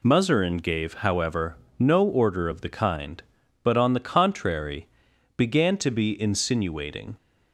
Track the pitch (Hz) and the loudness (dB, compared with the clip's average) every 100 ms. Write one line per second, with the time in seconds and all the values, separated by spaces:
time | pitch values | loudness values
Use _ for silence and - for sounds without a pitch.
0 | 117 160 190 123 90 87 87 80 80 - | 6 4 4 2 2 0 -2 -2 -4 -2
1 | 101 90 82 82 82 - - - 127 175 | 0 0 0 -2 -4 -8 -20 0 2 4
2 | 202 127 110 90 82 82 85 - 104 80 | 2 2 0 0 -4 -4 -10 -2 -2 -2
3 | 71 80 _ _ _ _ 120 117 123 127 | -8 -14 _ _ _ _ 0 2 2 0
4 | - 170 190 196 98 80 73 71 - _ | 0 2 2 0 -4 -4 -6 -8 -12 _
5 | _ _ _ - 117 143 170 190 143 113 | _ _ _ -4 0 2 2 0 -2 0
6 | 107 101 107 98 - 123 92 78 73 - | 0 0 0 0 0 0 -2 -4 -8 -10
7 | 107 107 _ _ _ | -12 -16 _ _ _